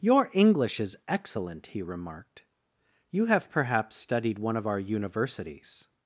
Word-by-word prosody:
"Your 255 +4 +6
English 195 - +5
is 100 -2 -4
excellent," 90 - -4
he 105 - -7
remarked. 85 -2 -12 0.7
"You 215 +5 +1
have 210 -4 +3
perhaps 110 -7 0
studied 115 -3 -2
one 115 +1 -1
of 110 - -5
our 105 -2 -1
universities?" 100 -1 -5
110 Hz, 140 wpm, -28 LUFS, -, 0.7 s, Your